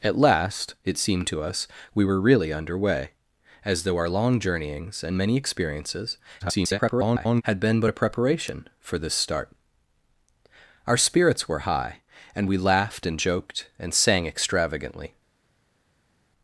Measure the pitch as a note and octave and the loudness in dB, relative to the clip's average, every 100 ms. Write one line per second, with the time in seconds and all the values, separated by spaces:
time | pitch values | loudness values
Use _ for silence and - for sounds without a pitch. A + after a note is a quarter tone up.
0 | G#2+ F#2+ C#3+ D#2+ F#2 - - - - - | 0 4 6 6 2 -4 -10 -6 -4 -2
1 | - F#2 F2+ D#2 D#2 - - - - G#2+ | 0 0 0 -4 -4 -6 -8 -14 -6 0
2 | G2 F#2+ G#2 C3 D#2 D2+ D#2 F2+ G2+ D2 | 2 4 4 4 2 -4 -4 -2 0 0
3 | C#2+ _ _ _ _ - G#2 F2+ G2 F2 | -4 _ _ _ _ -10 -4 -2 0 0
4 | E2+ F#2 A#2+ B2 F#2+ E2+ D2+ D2 F2 - | 0 2 2 2 0 -2 -4 -8 -10 -10
5 | D#2+ F#2 G2+ C3 C3+ - E2 D2 - - | -4 0 2 0 -2 -4 -4 -4 -8 -8
6 | G#2+ - - - F2+ G2+ F2 G2 A#2 A#2+ | -8 -10 -14 -10 -4 0 0 0 0 2
7 | G#2+ A#2 - A#2+ A#2 G2+ G#2+ A2+ G#2+ - | 2 2 2 0 0 0 2 2 2 2
8 | A2 - B2+ D#3+ - C#2 - _ - E2+ | -2 0 0 0 -4 -8 -14 _ -6 -6
9 | D#2 - - D2+ - _ _ _ _ _ | -2 -4 -2 -4 -6 _ _ _ _ _
10 | _ _ _ _ _ - - _ - A#2+ | _ _ _ _ _ -20 -20 _ -2 2
11 | - F3+ F3 - - D#2 - D2 A#1+ - | 2 4 4 2 -2 -4 0 -2 -2 -10
12 | _ - - - G2 F#2+ F#2+ F#2+ G2+ - | _ -20 -12 -4 0 2 4 4 2 -4
13 | F2+ D#2+ F#2+ F2+ - - - _ F2 - | -6 -2 0 -2 -4 -14 -14 _ -4 0
14 | - F#2+ E2 - - F#2 E2+ D#2 C#2+ D#2+ | 2 2 0 -4 -2 0 0 -4 -8 -12
15 | D#2 _ _ _ _ _ _ _ _ _ | -16 _ _ _ _ _ _ _ _ _
16 | _ _ _ _ | _ _ _ _